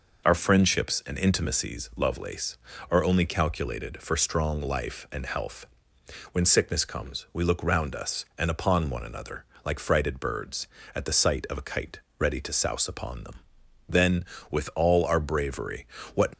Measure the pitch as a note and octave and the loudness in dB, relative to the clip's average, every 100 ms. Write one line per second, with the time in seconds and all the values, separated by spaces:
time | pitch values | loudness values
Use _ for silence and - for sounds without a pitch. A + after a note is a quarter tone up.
0 | _ _ - F2 - F#2+ F#2+ - - - | _ _ 2 4 6 6 6 2 -2 -6
1 | - C#2+ F#2+ F#2 D2+ - - A#1+ - - | -6 0 2 2 0 -2 -4 -8 -10 -2
2 | C2+ - G1+ G1+ - - - - - F2 | -2 -2 -8 -8 -10 -10 -18 -16 2 4
3 | E2 F#2 E2 - D#2 - A#1+ A1 C2 - | 6 4 4 2 0 0 -4 -4 -8 -10
4 | - D#2 - E2+ D#2 D2+ C#2+ C2 A1+ - | -2 0 2 2 0 0 -2 -2 -4 -10
5 | - C#2+ - - G#1 - - _ _ _ | -10 -8 -6 -6 -6 -10 -20 _ _ _
6 | - - - F#2 F2 - - D2+ - B1 | -20 -18 -4 0 4 4 4 -2 -2 -6
7 | C2 - - E2 E2+ F2 G2+ E2+ D2 A#1+ | -8 -12 -8 0 2 2 2 2 0 -4
8 | - - - - E2 D2+ G#2 F2+ D2+ A#1 | -6 -8 -10 -4 -2 0 2 2 2 -4
9 | A1 G#1+ - - _ - - D2 - D#2 | -8 -10 -10 -12 _ -10 -6 -6 2 2
10 | D2 C2 C2 A1 G1+ - - - - - | 2 -4 -6 -6 -8 -10 -10 -16 -10 -6
11 | C2+ - F2 C#2 - C#2 - - - - | -2 2 2 0 -4 -8 -6 -8 -8 -16
12 | _ _ D2 C#2 C2 D2+ - G#1+ - - | _ _ 0 0 -4 -2 -2 -2 -4 -4
13 | - A#1+ - - - - - _ - F2+ | -8 -8 -12 -16 -20 -20 -20 _ 0 4
14 | F2+ F2+ E2+ - - D2+ - - E2+ F2 | 4 2 -2 -14 -4 -4 -2 2 4 6
15 | - E2 C#2+ D2+ C#2 C2 G1+ G1+ - - | 4 2 2 0 -2 -4 -8 -10 -14 -16
16 | - - G2+ | -6 0 2